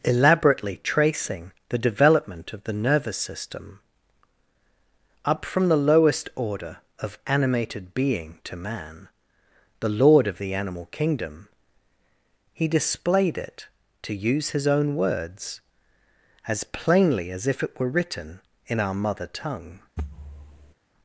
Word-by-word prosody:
Elaborately 135 - +5
tracing 105 - 0 0.2
the 120 - -1
development 115 - +3
of 105 -1 -12
the 110 - -5
nervous 115 -1 0
system - - -8 1.4
up 155 +1 0
from 185 -1 +1
the 160 - +5
lowest 150 +1 +5
order 105 -6 -6 0.2
of - - -8
animated 120 -9 -1
being, 105 - -2
to - - -9
man, 85 -4 -10 0.7
the 110 - -1
lord 140 +8 +7
of 100 -4 -4
the 95 -1 -4
animal 90 -3 -6
kingdom, 135 - -4 1.0
he 160 - -2
displayed 175 +3 +1
it, - - -10 0.3
to 105 - -6
use 125 +9 0
his 145 -2 -3
own 145 0 +2
words," 95 - -3 0.9
as - - -2
plainly 160 - +2
as 95 +5 -7
if 135 -1 0
it - - -6
were 130 -1 0
written 95 - -4 0.3
in 115 -1 -3
our 100 -2 -1
mother 100 0 -3
tongue. - - -9
120 Hz, 125 wpm, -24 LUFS, 95-150 Hz, 1.4 s, lord